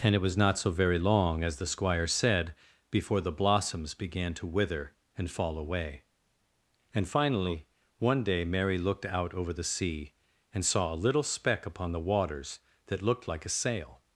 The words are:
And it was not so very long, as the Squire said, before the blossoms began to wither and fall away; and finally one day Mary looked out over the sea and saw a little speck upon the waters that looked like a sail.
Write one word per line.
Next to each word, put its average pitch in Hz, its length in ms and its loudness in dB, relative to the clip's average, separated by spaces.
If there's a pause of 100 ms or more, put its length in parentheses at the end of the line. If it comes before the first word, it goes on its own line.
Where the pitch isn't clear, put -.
And 104 120 6
it 98 60 2
was 92 140 0
not 98 220 4
so - 140 0
very 87 260 4
long, 87 460 4
as 85 140 -2
the - 100 -6
Squire 85 400 0
said, 87 480 0 (340)
before 101 320 0
the 90 100 -4
blossoms 95 640 0
began 90 420 -6
to - 120 -8
wither 85 460 -2 (240)
and 87 120 -4
fall 82 280 -4
away; 78 460 -6 (880)
and 101 140 0
finally 98 600 0 (320)
one 123 240 2
day 92 200 2
Mary 95 340 0
looked 95 280 0
out 90 280 -2
over 90 200 -2
the 85 100 -4
sea 78 500 -4 (400)
and 92 120 -2
saw 87 280 2
a - 20 -4
little 131 280 2
speck - 420 -2
upon 90 260 -6
the 85 80 -4
waters 82 600 -2 (280)
that 92 140 -4
looked 117 260 0
like 82 180 -6
a - 40 -8
sail. 110 520 -4 (140)